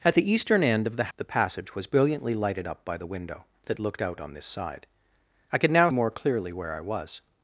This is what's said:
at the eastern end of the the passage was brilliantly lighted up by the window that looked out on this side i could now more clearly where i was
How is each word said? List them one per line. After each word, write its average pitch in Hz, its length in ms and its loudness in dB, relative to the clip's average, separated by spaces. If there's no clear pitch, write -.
at - 120 4
the 196 160 6
eastern 214 320 4
end 110 240 4
of 113 100 -4
the - 180 -2
the - 80 -8
passage 95 500 -2
was 95 140 -6
brilliantly 139 480 2
lighted 98 340 -2
up 82 160 -8
by 87 140 -6
the 87 80 -8
window 90 400 -10
that - 120 -2
looked 104 220 -4
out 90 180 -4
on 73 140 -10
this 73 140 -12
side 80 400 -8
i - 60 0
could 160 120 4
now 170 200 6
more 120 220 2
clearly 104 420 -2
where 85 220 -6
i 78 60 -6
was 90 420 -8